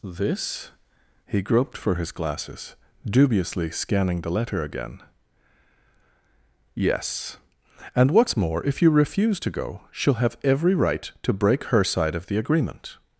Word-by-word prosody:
"This?" 95 Hz, +1 st, -4 dB, 0.5 s
He 100 Hz, -, -1 dB
groped 120 Hz, +7 st, +1 dB
for 90 Hz, -, -1 dB
his 85 Hz, 0 st, -4 dB
glasses, 80 Hz, -3 st, -7 dB, 0.3 s
dubiously 100 Hz, -, +2 dB
scanning 90 Hz, 0 st, -1 dB
the 85 Hz, -, -5 dB
letter 105 Hz, -1 st, -2 dB
again. 75 Hz, -, -8 dB, 1.7 s
"Yes. -, -, -2 dB, 0.6 s
And 130 Hz, +3 st, +5 dB
what's 230 Hz, -, +5 dB
more, 85 Hz, -5 st, -1 dB
if 140 Hz, -1 st, -1 dB
you 165 Hz, -, +8 dB
refuse 190 Hz, +7 st, +2 dB
to -, -, -3 dB
go -, -, -7 dB
she'll 140 Hz, -, +2 dB
have 120 Hz, 0 st, -1 dB
every 145 Hz, +7 st, +3 dB
right -, -, 0 dB
to -, -, +1 dB
break 105 Hz, +7 st, +2 dB
her 115 Hz, -5 st, +4 dB
side 80 Hz, -3 st, 0 dB
of 85 Hz, +2 st, -6 dB
the 100 Hz, -, -3 dB
agreement." 135 Hz, +6 st, -2 dB
105 Hz, 140 wpm, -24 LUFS, 90-140 Hz, 1.7 s, you